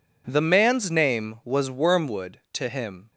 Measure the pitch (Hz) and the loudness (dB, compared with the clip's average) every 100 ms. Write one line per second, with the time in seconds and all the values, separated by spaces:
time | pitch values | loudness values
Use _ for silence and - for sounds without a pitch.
0 | _ _ - 139 160 185 226 254 202 160 | _ _ -2 0 4 4 4 2 0 0
1 | 147 117 107 113 120 139 135 127 165 180 | 2 0 -4 -10 -4 -2 -2 0 2 2
2 | 147 104 92 - _ - 123 131 110 92 | 0 -6 -8 -14 _ -8 -6 -6 -8 -10
3 | 107 | -18